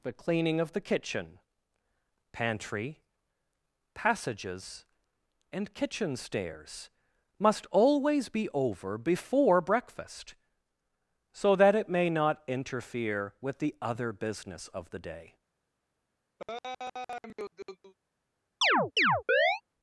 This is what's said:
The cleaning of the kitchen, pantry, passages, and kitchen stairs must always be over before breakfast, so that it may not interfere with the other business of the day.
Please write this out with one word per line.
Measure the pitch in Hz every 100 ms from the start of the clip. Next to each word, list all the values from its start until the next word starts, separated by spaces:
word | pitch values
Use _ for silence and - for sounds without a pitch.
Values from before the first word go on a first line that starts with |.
The | 131
cleaning | - - 170 165 160
of | 160
the | -
kitchen, | - 208 - 110 82 82 _ _ _ _ _ _ _ _ _
pantry, | - 117 107 - 107 123 156 _ _ _ _ _ _ _ _ _
passages, | - 214 226 - 104 98 92 - - _ _ _ _ _ _ _
and | 185 202
kitchen | - 277 - 185
stairs | 123 - 117 87 76 76 - - _ _ _ _ _
must | 214 - -
always | 190 254 294 285 294 -
be | 220 214
over | 143 131 95 95 110
before | 117 175 - 269 262 180
breakfast, | 165 226 - - - - - - _ _ _ _ _ _ _ _ _
so | - 208
that | 185 196
it | 214 202
may | 175 175
not | 160 151 156 -
interfere | 127 135 127 - 123 113 104 101 _
with | 135 131
the | 151 -
other | 113 120 120
business | 101 110 101 101 85 -
of | 95 90
the | 95
day. | 87 82 82 _ _ _ _ _ _ _ _ _ _ _ 202 240 254 254 254 254 254 240 220 214 208 - - 190 381 _ _ _ _ _ _ _ - - - - - 587 - 571 679 855 _ _